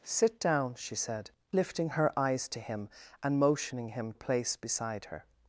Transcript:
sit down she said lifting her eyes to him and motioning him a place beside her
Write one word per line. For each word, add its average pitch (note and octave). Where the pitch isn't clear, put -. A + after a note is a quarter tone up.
sit -
down C#3
she -
said G#2+
lifting F3
her D#3
eyes C3
to -
him G#2
and C#3+
motioning C#3
him A2+
a -
place B2
beside A2+
her D#2